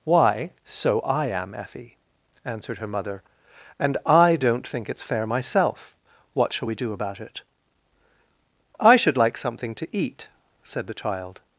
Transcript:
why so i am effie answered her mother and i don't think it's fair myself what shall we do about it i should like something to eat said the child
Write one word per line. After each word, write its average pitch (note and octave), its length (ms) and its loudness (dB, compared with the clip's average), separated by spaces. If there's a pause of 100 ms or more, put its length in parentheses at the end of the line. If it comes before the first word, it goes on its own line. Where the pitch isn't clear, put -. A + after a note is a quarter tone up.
why C#3+ 480 4 (140)
so A2+ 360 0
i - 260 -2
am F#2+ 260 -6
effie A2+ 420 -14 (480)
answered A2+ 360 -8
her A2 80 -8
mother G2+ 360 -6 (560)
and C#3 260 -2
i E3+ 300 6
don't B2 320 0
think A#2 240 -8
it's - 140 -10
fair A2 220 -2
myself C3 680 -2 (420)
what B2+ 200 0
shall A#2 140 -6
we A2 100 -4
do A2+ 160 -6
about G2+ 300 -8
it - 200 -16 (1400)
i A#3+ 180 8
should C#3 200 2
like A#2 200 4
something A#2 380 -6
to - 200 -8
eat - 340 -4 (340)
said G#2+ 240 -8
the G#2+ 60 -10
child F#2 480 -6 (180)